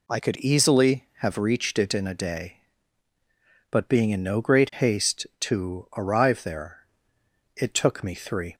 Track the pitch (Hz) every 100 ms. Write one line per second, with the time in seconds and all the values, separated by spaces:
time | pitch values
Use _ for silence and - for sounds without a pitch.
0 | _ 113 - - 131 143 156 131 131 127
1 | _ _ 104 104 104 123 - - 98 104
2 | 95 92 90 82 87 _ _ _ _ _
3 | _ _ _ _ _ _ _ 113 - 123
4 | 110 101 92 107 113 135 135 - 123 104
5 | - - - _ - 107 92 90 - -
6 | 98 107 131 117 90 78 78 - _ _
7 | _ _ _ _ _ - 127 - - -
8 | 98 87 - 101 87